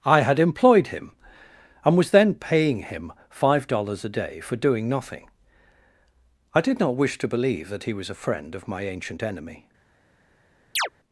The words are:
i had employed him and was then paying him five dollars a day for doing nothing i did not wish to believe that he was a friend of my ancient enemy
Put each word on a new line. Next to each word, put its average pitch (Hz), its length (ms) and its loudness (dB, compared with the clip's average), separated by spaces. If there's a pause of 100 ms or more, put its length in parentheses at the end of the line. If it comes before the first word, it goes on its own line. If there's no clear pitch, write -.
i 147 180 6
had 135 180 2
employed 175 480 6
him - 240 -12 (720)
and 165 140 4
was 175 140 2
then 202 240 6
paying 156 440 0
him 85 320 -10 (180)
five 139 380 0
dollars 104 360 -4
a 113 60 -6
day 92 300 -6
for - 160 -6
doing 117 340 0
nothing - 400 -6 (1200)
i 160 80 4
did 262 180 -2
not 143 160 0
wish 135 240 0
to 135 80 -4
believe 113 420 -2
that 101 140 -10
he 113 100 -6
was 98 160 -8
a 98 60 -10
friend 82 400 -6
of 95 120 -14
my 98 160 -8
ancient 92 400 -8
enemy 80 440 -10 (1400)